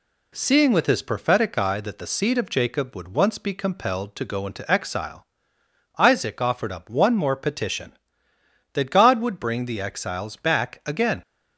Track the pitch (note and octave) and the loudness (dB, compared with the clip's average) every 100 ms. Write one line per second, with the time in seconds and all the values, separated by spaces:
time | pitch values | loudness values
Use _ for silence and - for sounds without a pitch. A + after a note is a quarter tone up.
0 | _ _ _ - - C#4+ D4 F#3+ D3 A#2 | _ _ _ -8 2 4 6 4 2 0
1 | - G#2 - F#3 - - G2 G2+ G#2 - | 0 -2 2 2 2 0 0 -2 -6 -10
2 | F#2+ - G#3+ B3 G3 C3+ A#2+ - B2+ F#2 | -8 -2 0 0 0 0 0 -2 -4 -8
3 | F2+ A2 G3+ - G3+ F#3+ G3 F#3 G2 F#2 | -4 0 0 0 -8 -4 -4 -4 -4 -4
4 | G#2 - A2+ G2+ G2 - - G2+ - G2 | -6 -8 -6 -4 -6 -8 -2 -2 0 -6
5 | D#2+ - _ _ _ _ _ _ _ - | -6 -12 _ _ _ _ _ _ _ 4
6 | G#3 B3+ A2 - B2 A#2+ G#2 F2+ - A#2 | 4 4 -2 -2 -2 -2 -6 -8 -6 2
7 | G#3 A3+ D3 C3+ - - G2+ - - _ | 2 4 0 0 -4 -4 -6 -6 -10 _
8 | _ _ _ _ _ _ _ - C#3 F#3 | _ _ _ _ _ _ _ -4 2 6
9 | A#3 B3 A#3 F#3 A#2 A#2 B2 A2 G2 - | 6 6 -2 -4 -4 -4 -4 -4 -6 -6
10 | G#2 F2+ G#2+ - D#3+ C#3+ B2 - - D#3 | -6 -6 -6 -4 0 0 -2 -8 -8 -2
11 | A#3 G#2+ - _ _ | -2 -2 -10 _ _